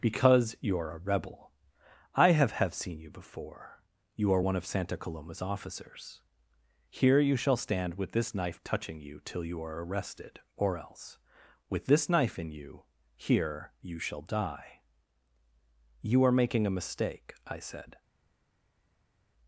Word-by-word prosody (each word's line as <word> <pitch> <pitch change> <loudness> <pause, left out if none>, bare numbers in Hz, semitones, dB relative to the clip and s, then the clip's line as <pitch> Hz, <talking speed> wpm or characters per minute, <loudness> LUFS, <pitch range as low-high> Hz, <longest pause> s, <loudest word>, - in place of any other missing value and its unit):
"Because 120 0 +5
you 95 -5 -1
are 80 -1 -5
a 80 - -12
rebel. 100 +1 -3 0.6
I 180 - +8
have 150 -5 +4
have - - 0
seen 85 -3 -6
you 80 -1 -15
before, - - -14 0.3
you 105 -2 +2
are 95 - +4
one 95 +1 +1
of 90 -1 -3
Santa 95 -1 -3
Coloma's 80 +1 -9
officers. 100 +1 -8 0.7
Here 130 +2 +5
you 140 -1 +4
shall 130 0 +2
stand 90 -5 -2
with 95 0 -5
this 115 0 0
knife 90 -4 -4
touching 80 -1 -5
you 75 0 -14
till 85 -1 -6
you 85 -1 -6
are 80 +1 -7
arrested, 95 +2 -7 0.2
or 95 -4 0
else - - -15 0.5
with - - -4
this 145 +6 +5
knife 170 -9 +2
in 80 -1 -6
you 75 -2 -14 0.3
here - - -1
you 85 -2 -9
shall 75 -2 -5
die." 90 -5 -5 1.2
"You 130 +4 +4
are 130 -1 +6
making 120 -3 +3
a 95 -2 0
mistake," 90 - -5
I - - -8
said. - - -12
95 Hz, 150 wpm, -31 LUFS, 85-115 Hz, 1.2 s, I